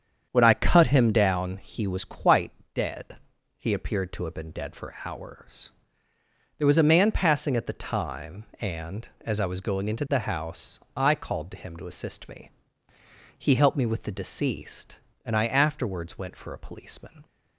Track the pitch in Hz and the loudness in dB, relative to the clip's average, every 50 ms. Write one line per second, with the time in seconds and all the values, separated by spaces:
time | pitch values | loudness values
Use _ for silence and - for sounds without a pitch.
0 | _ _ _ _ _ _ - 123 117 117 110 - - - - 175 165 120 143 139 | _ _ _ _ _ _ 4 6 6 6 6 6 6 8 8 8 6 8 6 6
1 | 120 113 104 110 104 95 92 90 90 90 95 95 - - - - 104 98 92 92 | 6 6 6 4 4 4 2 0 -2 -4 -6 -8 -10 -12 -6 -4 -2 -2 -2 -4
2 | - _ - - - 180 156 101 87 - _ _ _ _ _ 123 107 82 - - | -4 _ -12 0 4 4 4 4 2 -4 _ _ _ _ _ -4 -2 -2 -4 -8
3 | - _ - - - _ _ _ _ _ _ _ _ 113 104 95 - - 110 98 | -12 _ -18 -20 -20 _ _ _ _ _ _ _ _ 0 0 0 0 -2 -2 -2
4 | 92 87 - - 90 82 - 87 80 80 80 76 73 71 - - - - - - | -2 -2 -4 -6 -6 -4 -4 -6 -8 -8 -8 -8 -8 -8 -8 -12 -14 -12 -12 -10
5 | - 90 80 - - - - - - - - - - - _ _ _ _ _ _ | -10 -10 -10 -10 -12 -14 -16 -18 -20 -14 -12 -12 -12 -14 _ _ _ _ _ _
6 | _ _ _ _ _ _ _ _ _ _ _ _ 151 143 147 160 151 151 160 175 | _ _ _ _ _ _ _ _ _ _ _ _ 2 4 6 6 6 6 6 6
7 | 196 220 214 - - 170 151 - - 147 131 120 - - 110 _ - - - 104 | 4 4 2 2 2 2 2 2 0 0 0 0 -2 -4 -8 _ -6 -4 -2 -2
8 | 87 76 65 69 73 78 82 101 107 - - _ 117 98 82 82 82 82 92 110 | -2 -4 -6 -10 -10 -12 -12 -14 -14 -16 -10 _ -6 -4 -4 -4 -6 -6 -8 -8
9 | - - _ _ - - 107 101 101 90 92 95 - 110 98 95 101 107 110 110 | -10 -12 _ _ -4 -4 0 0 0 -2 -2 -4 -2 -2 -2 0 0 -2 -2 -2
10 | 143 - 147 123 - - 92 80 80 82 - - - - - - _ _ _ 131 | -2 -2 -2 -2 0 -2 -4 -4 -4 -6 -8 -8 -10 -10 -12 -14 _ _ _ -2
11 | 135 143 151 - - - 104 80 78 92 - - - 90 82 85 87 90 - - | 0 0 0 0 -2 -6 -6 -6 -6 -8 -12 -12 -12 -12 -12 -10 -10 -8 -6 -6
12 | - 101 - - - - - - - - _ _ _ _ _ _ _ _ _ _ | -4 -6 -6 -8 -10 -16 -16 -18 -20 -20 _ _ _ _ _ _ _ _ _ _
13 | _ _ - - - - _ _ - 147 131 113 143 139 - 151 123 110 113 - | _ _ -20 -20 -20 -20 _ _ 2 2 4 6 4 4 4 2 0 0 -2 -2
14 | - 113 98 101 92 - - - 143 139 95 - 73 - - - - - - - | -4 -6 -6 -4 -4 -4 -2 -2 -2 -2 -2 -4 -8 -10 -10 -12 -12 -12 -16 -20
15 | _ _ _ _ _ 123 110 107 110 113 110 135 147 151 - - 127 104 95 87 | _ _ _ _ _ -2 0 0 0 0 2 2 0 0 0 -4 -6 -4 -4 -6
16 | 87 87 - - 95 90 - - - 82 71 - - - - - - - - - | -6 -8 -8 -10 -10 -10 -10 -12 -12 -12 -12 -12 -12 -14 -14 -14 -10 -10 -10 -10
17 | - - _ 151 147 _ _ _ _ _ _ | -10 -16 _ -20 -20 _ _ _ _ _ _